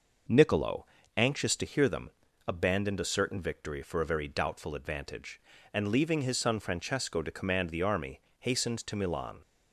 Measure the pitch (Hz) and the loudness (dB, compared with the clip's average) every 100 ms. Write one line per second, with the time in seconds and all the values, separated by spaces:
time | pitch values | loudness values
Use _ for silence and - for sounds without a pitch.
0 | _ _ - 123 156 90 57 50 - - | _ _ 4 8 8 6 2 -6 -10 -20
1 | _ - 123 143 120 - - - 135 71 | _ 2 2 2 -2 -2 -2 2 2 0
2 | 64 _ _ _ - 87 92 95 101 95 | -10 _ _ _ -6 0 2 2 0 -2
3 | 85 - 98 95 82 - 82 71 - 85 | -2 0 0 -2 -4 -6 -8 -8 -4 -2
4 | 78 80 73 71 78 76 85 71 69 73 | 0 0 -2 -2 -2 -2 -8 -8 -6 -8
5 | 76 60 - - - - - 104 104 120 | -8 -12 -12 -18 -20 -20 -6 -2 2 2
6 | 160 160 127 123 120 110 - 90 - 131 | 4 0 0 0 0 0 -2 -4 -2 -4
7 | - 85 78 - 95 92 87 80 95 101 | -2 -2 -2 -4 0 0 0 0 0 0
8 | 67 69 _ _ 120 123 120 117 - 104 | -4 -12 _ _ -2 -2 -2 -4 -6 -2
9 | 92 73 60 98 - _ _ | -2 -2 -6 -12 -20 _ _